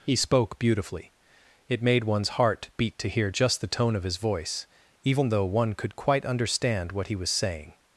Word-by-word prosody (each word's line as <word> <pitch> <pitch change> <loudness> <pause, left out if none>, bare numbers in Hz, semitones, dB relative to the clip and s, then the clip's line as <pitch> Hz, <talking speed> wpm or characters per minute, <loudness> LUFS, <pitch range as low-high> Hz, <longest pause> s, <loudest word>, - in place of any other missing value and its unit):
He 135 - +2
spoke 120 +1 +2
beautifully. 110 -7 -1 0.6
It 120 -2 -1
made 125 -1 +4
one's 105 -2 0
heart - - +1
beat 115 -3 -1
to - - -2
hear 100 +1 0
just 120 +5 +2
the - - -4
tone 115 -2 +1
of 95 - -4
his 90 -2 -2
voice, 110 0 -3 0.4
even 135 -1 +2
though 100 -3 +2
one 110 +3 +1
could 100 - -7
quite 140 -1 +1
understand 115 -6 0
what 100 -1 -5
he 110 - -3
was 90 -3 -3
saying. 80 -5 -1
110 Hz, 195 wpm, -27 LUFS, 100-125 Hz, 0.6 s, made